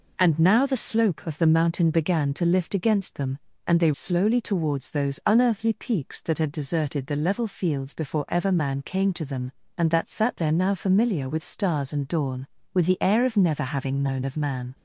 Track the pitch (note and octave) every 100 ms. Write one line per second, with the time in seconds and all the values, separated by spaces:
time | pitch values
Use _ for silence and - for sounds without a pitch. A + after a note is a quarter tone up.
0 | _ - F3+ D#3 E3+ A3 C4+ C4 - A3
1 | A3 E3 - D3 D#3+ D#3+ E3+ - E3 D#3+
2 | D#3+ E3+ C#3+ C#3 E3+ F#3 E3+ F#3+ A3 G#3+
3 | - - C3 C#3 - - - E3+ E3 C#3+
4 | - F3 G#3 A#3+ - F#3+ D#3 C#3 - D3
5 | C#3 C#3 - A3+ B3 A3 A3+ G#3+ - G3+
6 | - - - D#3 D3+ D3+ C#3+ E3 D3 C#3+
7 | C3 D3 D#3+ G#3 A3+ - F3 C#3+ C3+ -
8 | D3+ D#3 - F3 G3 F3+ C#3 C#3 - F#3+
9 | G3 F3 C#3+ C3 B2+ - - - D#3+ E3
10 | - - A#3 - D#3 D#3+ F#3 G3 F#3+ F#3+
11 | A#3+ E3+ C3 D#3 - - F#3+ D3+ C#3 D3
12 | C#3 E3 C#3 B2+ C3+ - - F#3 E3 F#3
13 | F3+ A3 B3+ G#3+ F3 D3 C3 C#3+ C3+ C#3
14 | C#3 C3+ C3 D3+ D3 C3 B2+ B2+